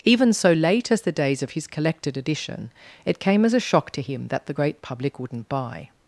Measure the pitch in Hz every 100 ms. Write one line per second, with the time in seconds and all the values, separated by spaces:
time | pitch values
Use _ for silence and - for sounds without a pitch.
0 | - 240 247 208 190 165 160 220 - 220
1 | - 160 139 139 135 160 - - 156 -
2 | 147 135 131 151 - - 113 _ - -
3 | - 175 196 208 226 240 - 170 - -
4 | 135 127 120 139 - 147 147 - - 123
5 | 139 - 127 120 113 139 123 85 139 _